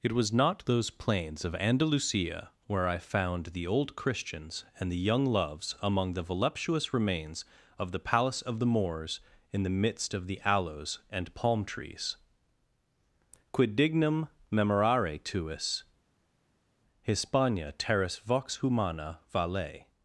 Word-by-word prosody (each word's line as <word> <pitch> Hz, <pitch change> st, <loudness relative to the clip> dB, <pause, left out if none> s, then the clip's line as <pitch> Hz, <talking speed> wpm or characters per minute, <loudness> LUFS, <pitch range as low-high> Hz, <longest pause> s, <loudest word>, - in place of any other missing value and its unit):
It 120 Hz, -1 st, +1 dB
was 115 Hz, -2 st, +2 dB
not 140 Hz, -, +4 dB
those 120 Hz, -3 st, +3 dB
plains 85 Hz, -9 st, -2 dB
of 85 Hz, -, -3 dB
Andalusia, 130 Hz, -, +2 dB, 0.2 s
where 95 Hz, -3 st, +1 dB
I 90 Hz, -1 st, 0 dB
found 90 Hz, -2 st, -1 dB
the 85 Hz, 0 st, -6 dB
old 135 Hz, +6 st, 0 dB
Christians 85 Hz, -, -4 dB, 0.2 s
and 95 Hz, -2 st, -2 dB
the 90 Hz, +1 st, -2 dB
young 120 Hz, +6 st, +4 dB
loves 95 Hz, -, 0 dB
among 95 Hz, -3 st, +1 dB
the 90 Hz, -, -3 dB
voluptuous 140 Hz, -, 0 dB
remains 90 Hz, -9 st, 0 dB, 0.4 s
of 90 Hz, -, -4 dB
the 95 Hz, -, -6 dB
palace 130 Hz, +2 st, +3 dB
of 120 Hz, -3 st, -4 dB
the 125 Hz, -, +3 dB
Moors 85 Hz, -9 st, 0 dB, 0.3 s
in 100 Hz, 0 st, 0 dB
the 95 Hz, -, -1 dB
midst 105 Hz, +3 st, 0 dB
of 95 Hz, -3 st, -4 dB
the 95 Hz, -1 st, -5 dB
aloes 85 Hz, -7 st, 0 dB
and 90 Hz, -1 st, -5 dB
palm 115 Hz, -4 st, +1 dB
trees: -, -, -5 dB, 1.3 s
Quid 120 Hz, -6 st, +3 dB
dignum 155 Hz, +1 st, +4 dB, 0.2 s
memorare 105 Hz, -, +4 dB
tuis, 80 Hz, -5 st, -2 dB, 1.2 s
Hispania, 105 Hz, -, +1 dB
terris 95 Hz, 0 st, +1 dB
Vox 125 Hz, +5 st, -1 dB
humana 85 Hz, -, -1 dB
valet? 90 Hz, +2 st, -3 dB
100 Hz, 135 wpm, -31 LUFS, 90-120 Hz, 1.3 s, not